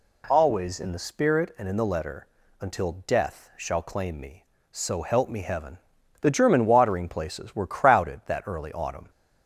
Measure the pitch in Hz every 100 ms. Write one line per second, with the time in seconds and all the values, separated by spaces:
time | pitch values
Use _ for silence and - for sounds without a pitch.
0 | _ _ - 139 160 104 90 90 92 85
1 | - - 151 156 170 - 98 101 110 85
2 | 76 - _ _ _ _ 95 - 92 87
3 | - 117 71 - - - - 85 - 101
4 | 92 76 69 67 _ _ _ - - 92
5 | - 120 131 113 92 87 67 85 _ _
6 | _ _ 151 139 254 147 110 120 117 90
7 | 87 - 78 - 76 - 92 - 139 113
8 | 80 69 - 76 - 82 73 78 71 -
9 | - _ _ _